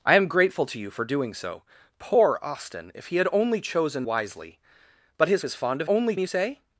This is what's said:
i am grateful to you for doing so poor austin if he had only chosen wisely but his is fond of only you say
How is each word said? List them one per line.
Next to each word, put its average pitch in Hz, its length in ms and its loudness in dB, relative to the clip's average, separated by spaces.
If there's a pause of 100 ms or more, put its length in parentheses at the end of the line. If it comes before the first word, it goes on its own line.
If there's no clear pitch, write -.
i 160 120 6
am 196 120 4
grateful 180 380 2
to - 140 -12
you 101 100 -8
for 117 160 -6
doing 123 300 -2
so 90 260 -8 (380)
poor 214 420 4
austin 92 540 -10
if - 140 -16
he 175 80 -2
had 185 140 2
only 220 300 2
chosen 143 420 -2
wisely 107 580 -6 (580)
but - 120 4
his 185 160 0
is 131 140 -6
fond 131 260 -2
of 156 60 -4
only 214 320 2
you 185 80 -2
say 196 360 -4 (180)